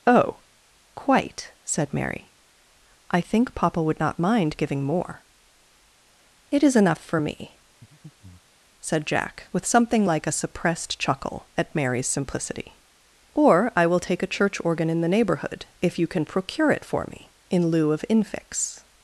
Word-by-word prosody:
(Oh, 245 -1 +5 0.6
quite," - - 0
said - - -2
Mary. - - -5 0.8
I 180 -2 +3
think 225 +9 +1
papa 170 -1 0
would 155 0 -1
not 155 +1 -1
mind 175 -3 +1
giving 145 -3 -2
more.'' 155 +6 -4 1.3
It 285 +1 +2
is 285 -4 +6
enough 185 -8 +6
for 165 - -3
me," 150 -1 -6 1.2
said 155 -2 -2
Jack, - - -3
with 185 0 -2
something 235 -3 +4
like 160 -4 0
a 155 - -1
suppressed 165 +1 -2
chuckle - - -3
at - - -3
Mary's 125 -3 0
simplicity. 140 -2 -5 0.5
Or, 275 -5 +6
I 170 -1 +6
will 180 +1 +3
take 180 +1 -2
a 190 - -3
church 200 0 +1
organ 165 -1 0
in 165 +1 0
the 170 +3 +1
neighborhood, 235 +3 0
if 180 -1 -1
you 165 - +2
can 160 -4 -2
procure 275 - 0
it - - -2
for - - -4
me, - - -20 0.2
in 175 -3 +3
lieu 160 -2 +2
of 155 - -3
infix." 220 -2 -1
175 Hz, 155 wpm, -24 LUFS, 160-205 Hz, 1.3 s, is